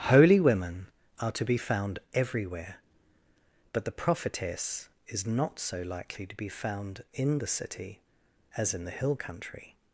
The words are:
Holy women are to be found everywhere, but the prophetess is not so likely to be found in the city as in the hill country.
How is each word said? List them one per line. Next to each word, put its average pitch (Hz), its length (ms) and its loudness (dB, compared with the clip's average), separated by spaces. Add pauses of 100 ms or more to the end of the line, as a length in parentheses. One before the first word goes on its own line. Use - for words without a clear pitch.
Holy 165 340 10
women 92 480 2 (320)
are 110 140 0
to - 100 -2
be 120 140 2
found 101 420 -2 (140)
everywhere, 95 640 -4 (960)
but 110 100 -2
the - 80 -4
prophetess - 960 -2 (200)
is 98 180 -6
not 117 340 -2
so 90 220 -4
likely 90 440 -8
to - 100 -16
be 104 120 -8
found 101 560 -6 (100)
in 143 240 0
the - 80 -4
city - 540 -8 (560)
as 110 180 0
in 87 120 -6
the 85 60 -8
hill 139 240 -2
country. - 600 -12 (180)